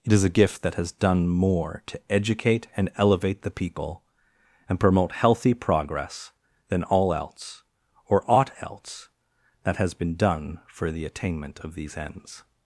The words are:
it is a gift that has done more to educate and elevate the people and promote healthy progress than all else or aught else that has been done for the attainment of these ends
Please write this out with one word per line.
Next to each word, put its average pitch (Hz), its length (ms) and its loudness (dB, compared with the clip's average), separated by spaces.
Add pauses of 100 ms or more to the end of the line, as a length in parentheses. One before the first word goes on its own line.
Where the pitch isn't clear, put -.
it - 80 0
is 104 120 6
a 95 60 4
gift 98 340 4
that 92 120 -4
has 87 160 -4
done 90 360 2
more 87 580 0
to - 140 -12 (100)
educate 110 680 0
and 92 220 -2
elevate 98 460 2
the 98 80 -6
people 85 520 -8 (640)
and 92 120 -2
promote 92 320 4
healthy 117 420 2
progress 76 760 -4 (380)
than 90 140 -2
all 95 300 2
else - 500 -12 (440)
or 101 200 2
aught 127 240 4 (100)
else - 480 -16 (540)
that 95 140 0
has 92 160 -2
been 85 220 -6
done 82 520 -2
for - 240 -6
the 80 140 -8
attainment 76 540 -8
of 80 160 -14
these 78 220 -12
ends - 460 -14 (220)